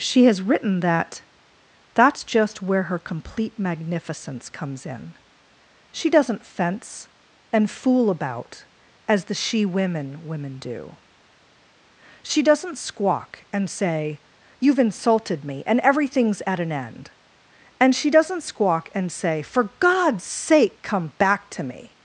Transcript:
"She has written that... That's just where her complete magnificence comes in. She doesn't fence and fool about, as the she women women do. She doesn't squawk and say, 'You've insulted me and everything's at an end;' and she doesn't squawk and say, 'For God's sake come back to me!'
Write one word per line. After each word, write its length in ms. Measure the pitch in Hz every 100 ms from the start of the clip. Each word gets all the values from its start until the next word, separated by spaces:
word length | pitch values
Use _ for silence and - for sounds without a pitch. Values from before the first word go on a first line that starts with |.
"She 240 | - 254
has 160 | 247 190
written 380 | 190 294 214 185
that... 420 | 175 165 - - - _ _ _ _ _ _
That's 300 | - 254 -
just 380 | - 226 214 -
where 220 | 190 190
her 140 | 170 175
complete 600 | - 160 - - 220 -
magnificence 880 | 190 160 160 170 - 156 - 127 -
comes 360 | - 143 135
in. 280 | 156 120 165 - _ _ _ _ _ _ _
She 180 | - 311
doesn't 360 | 311 262 202
fence 640 | - - 175 196 - - - _ _ _ _
and 180 | - 214
fool 400 | - 262 254 220
about, 560 | 175 143 120 - - - _ _ _ -
as 180 | 208
the 80 | -
she 320 | 208 - 220
women 540 | 202 185 190 170 139 147
women 340 | 156 156 143 131
do. 380 | 131 110 73 - _ _ _ _ _ _ _ _ _ _ - -
She 180 | - 302
doesn't 380 | 285 294 370 269
squawk 680 | - - 196 139 - - -
and 160 | 202 196
say, 500 | - 190 160 151 156 _ _ _ _
'You've 240 | 269 262
insulted 600 | 233 - 240 220 220 160
me 180 | 143 139
and 140 | - 233
everything's 640 | 262 277 285 269 226 202
at 140 | - 185
an 140 | 165
end;' 380 | 147 120 - 143 _ _ _ _ _ - _
and 160 | 262
she 160 | 254 294
doesn't 320 | 311 311 359
squawk 460 | - - 196 165 -
and 160 | 196 180
say, 340 | - 175 156
'For 280 | 143 247 214 _
God's 460 | 359 370 349 202
sake 580 | - - - 311 220 -
come 300 | - 202 160 _
back 320 | 196 202 -
to 120 | -
me!' 320 | 139 113 - _